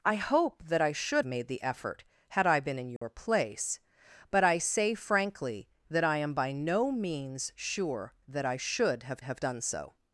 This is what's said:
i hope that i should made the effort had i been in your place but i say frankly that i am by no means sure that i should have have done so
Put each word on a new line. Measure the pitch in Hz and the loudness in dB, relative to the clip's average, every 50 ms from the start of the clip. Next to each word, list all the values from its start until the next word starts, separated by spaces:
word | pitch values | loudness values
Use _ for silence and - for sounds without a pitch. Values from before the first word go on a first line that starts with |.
| _ | _
i | 208 214 | 2 0
hope | 208 196 - 262 311 349 285 - _ 170 | 2 0 2 4 4 4 2 -2 _ -4
that | 156 165 160 | -2 2 2
i | 160 151 147 | 2 2 0
should | - - - 285 294 277 | -2 -4 0 0 0 0
made | 131 127 123 120 | 0 -4 -4 -4
the | 120 131 - | -4 -6 -2
effort | - 131 123 - - 110 - - - _ _ _ _ _ | -2 -4 -4 -2 -6 -6 -6 -6 -14 _ _ _ _ _
had | - 196 190 | 0 2 4
i | 180 156 147 | 4 4 4
been | 135 147 135 131 | 2 -2 -6 -4
in | 123 127 | -6 -8
your | 120 - 117 113 | -8 -8 -10 -10
place | _ - - 226 226 196 131 107 107 - - - - - _ _ _ _ - - - - - _ | _ -10 -2 2 2 2 2 0 -4 -8 -6 -6 -6 -8 _ _ _ _ -20 -20 -20 -20 -8 _
but | - 196 | 2 4
i | 185 175 170 170 | 6 6 4 2
say | - - - 226 208 214 226 | 0 0 2 2 2 2 0
frankly | - - - 208 196 196 202 - - 147 127 110 101 - _ _ _ _ _ | -2 0 2 2 2 2 2 -4 -6 -6 -6 -6 -8 -12 _ _ _ _ _
that | 160 165 | 0 2
i | 165 160 151 151 | 4 4 2 2
am | 147 147 143 | 0 0 2
by | 143 131 135 | 0 0 0
no | 139 143 147 165 175 214 247 277 | 0 -2 0 0 2 2 2 2
means | 269 240 202 180 160 143 135 131 131 131 - - _ | 0 -2 -2 -2 -4 -4 -6 -8 -6 -8 -8 -8 _
sure | - - - - 208 190 160 131 104 95 104 _ _ _ - | -8 -8 -6 -2 -2 0 0 0 -2 -4 -8 _ _ _ -8
that | 135 143 135 | -4 -2 0
i | 131 127 | 0 -2
should | 131 - - - - 233 185 127 113 120 | -2 -4 -4 0 2 2 2 2 0 -4
have | 135 135 - 123 | -8 -8 -8 -6
have | 135 127 - | -8 -4 -2
done | - 135 123 117 | -2 -4 -2 -2
so | 110 - - 78 71 - _ _ _ _ | -4 -4 -4 -4 -6 -10 _ _ _ _